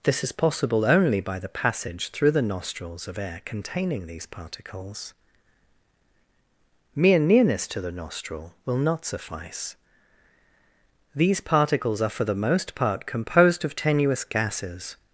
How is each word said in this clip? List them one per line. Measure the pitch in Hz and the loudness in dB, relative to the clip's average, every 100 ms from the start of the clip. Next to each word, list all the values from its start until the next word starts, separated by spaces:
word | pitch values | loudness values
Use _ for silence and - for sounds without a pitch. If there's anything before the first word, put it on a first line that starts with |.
This | - 127 | 2 0
is | 135 | -4
possible | - 160 - 123 113 | 0 0 2 0 2
only | 110 180 175 101 | 6 6 6 2
by | 95 92 | 0 -6
the | 98 | -8
passage | - 123 - 92 87 - | -2 -2 -2 -8 -8 -10
through | - 147 | 2 2
the | 151 | 4
nostrils | 110 92 - - 85 85 - | 0 -2 -6 -10 -10 -10 -10
of | 92 | -8
air | 95 85 | -8 -8
containing | - 107 - 180 185 123 85 | -8 -8 -6 -4 -4 -4 -6
these | 82 | -12
particles; | - - 80 - - 95 98 104 - _ _ _ _ _ _ _ _ _ _ _ _ _ _ _ _ _ _ | -12 -12 -12 -14 -14 -12 -12 -12 -14 _ _ _ _ _ _ _ _ _ _ _ _ _ _ _ _ _ _
mere | 139 185 175 | 2 4 4
nearness | 151 226 214 98 - | 6 6 6 2 -4
to | 104 | -6
the | 90 | -6
nostril | 87 82 - - 78 85 _ | -8 -10 -10 -10 -10 -12 _
will | - 127 | -4 0
not | 147 165 | 0 0
suffice. | - 78 - 80 82 - - - _ _ _ _ _ _ _ _ _ _ _ _ _ | -6 -10 -8 -12 -10 -12 -12 -14 _ _ _ _ _ _ _ _ _ _ _ _ _
These | 139 175 190 | 2 2 2
particles | - 156 147 135 120 104 | 2 2 4 2 0 0
are | 110 | -2
for | - | 0
the | 107 | -2
most | 98 107 185 - | 0 2 2 -2
part | - 117 95 | -2 0 0
composed | - 120 113 170 175 170 | -4 -6 2 6 6 4
of | 147 - | -6 -2
tenuous | 151 147 139 127 | 2 2 2 0
gases. | - 110 107 - 92 87 - - _ | -2 -2 -2 -4 -8 -10 -14 -16 _